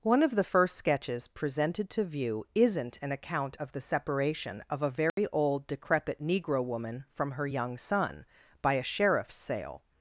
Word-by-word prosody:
One 240 Hz, +6 st, +6 dB
of 295 Hz, -7 st, +3 dB
the 200 Hz, -, +4 dB
first 180 Hz, 0 st, +4 dB
sketches 130 Hz, -5 st, 0 dB
presented 155 Hz, +7 st, -1 dB
to 220 Hz, -, +2 dB
view 130 Hz, -, -4 dB
isn't 195 Hz, -, +3 dB
an 140 Hz, -, -4 dB
account 140 Hz, -1 st, -4 dB
of 145 Hz, -3 st, -8 dB
the 140 Hz, -, -6 dB
separation 145 Hz, +1 st, -1 dB
of 145 Hz, 0 st, -3 dB
a 145 Hz, -1 st, +1 dB
very 165 Hz, +9 st, +1 dB
old, 140 Hz, -2 st, +1 dB
decrepit 150 Hz, +1 st, -1 dB
negro 155 Hz, -6 st, 0 dB
woman 120 Hz, +2 st, -6 dB
from 140 Hz, -1 st, -4 dB
her 145 Hz, +1 st, -3 dB
young 125 Hz, -3 st, -4 dB
son, 200 Hz, +7 st, 0 dB, 0.3 s
by 135 Hz, -1 st, +3 dB
a 130 Hz, -, 0 dB
sheriff's 200 Hz, +8 st, +2 dB
sale. -, -, -1 dB
145 Hz, 175 wpm, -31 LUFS, 135-175 Hz, 0.3 s, One